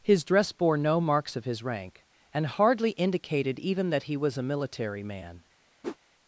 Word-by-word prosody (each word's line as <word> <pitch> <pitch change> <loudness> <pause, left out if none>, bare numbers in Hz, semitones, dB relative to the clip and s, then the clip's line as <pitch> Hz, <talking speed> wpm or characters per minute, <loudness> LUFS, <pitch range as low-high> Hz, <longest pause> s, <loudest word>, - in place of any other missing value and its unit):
His 200 -8 +5
dress 190 +6 +3
bore 165 -3 +3
no 155 +3 +2
marks 150 -3 +1
of 125 - -6
his 120 -2 -5
rank, 110 -7 -8 0.3
and 150 +2 0
hardly 225 - +3
indicated 160 -8 -1
even 190 0 -1
that 140 -4 0
he 150 - -5
was 145 -1 -1
a 130 - -3
military 125 -7 -4
man. 90 -4 -12
145 Hz, 170 wpm, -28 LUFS, 125-175 Hz, 0.3 s, His